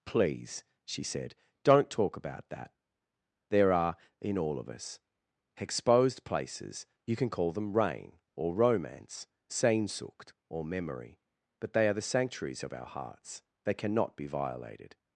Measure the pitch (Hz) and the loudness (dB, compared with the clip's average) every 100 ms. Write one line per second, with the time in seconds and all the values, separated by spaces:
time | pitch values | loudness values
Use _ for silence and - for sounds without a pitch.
0 | - 120 87 64 60 - _ _ - - | 0 4 4 2 -8 -14 _ _ -10 -8
1 | - - - - _ _ - 139 - - | -6 -6 -8 -12 _ _ 8 8 6 0
2 | 92 - 71 67 - - 62 _ _ _ | -2 -2 -10 -10 -12 -14 -14 _ _ _
3 | _ _ _ _ _ 104 98 87 85 82 | _ _ _ _ _ 4 6 4 2 -2
4 | _ _ 104 98 78 69 55 58 - - | _ _ -4 0 0 -2 -8 -12 -14 -16
5 | _ _ _ _ _ - 101 - - 120 | _ _ _ _ _ -12 -6 -2 6 6
6 | 131 - - 82 65 - 50 - - _ | 6 0 -4 -4 -4 -10 -12 -12 -18 _
7 | - 113 127 - 87 85 104 104 101 60 | -4 -2 -2 0 0 0 0 2 2 -2
8 | 50 _ _ - 85 90 120 110 67 67 | -12 _ _ -4 -2 4 4 4 -2 -10
9 | - - - _ _ - 123 110 101 - | -14 -16 -16 _ _ 2 4 4 0 -6
10 | - _ - _ _ 80 80 92 82 64 | -10 _ -20 _ _ -8 -4 -4 -4 -6
11 | 58 - _ _ _ _ 107 113 107 104 | -10 -18 _ _ _ _ -2 2 2 2
12 | - 127 127 - 71 64 69 64 62 71 | 0 0 0 -4 -8 -6 -10 -10 -10 -8
13 | 60 - - - _ _ - 101 107 110 | -10 -12 -18 -18 _ _ -4 -2 0 2
14 | 95 - 71 71 67 62 58 52 50 - | 0 -2 -6 -2 -4 -6 -12 -16 -20 -20
15 | _ | _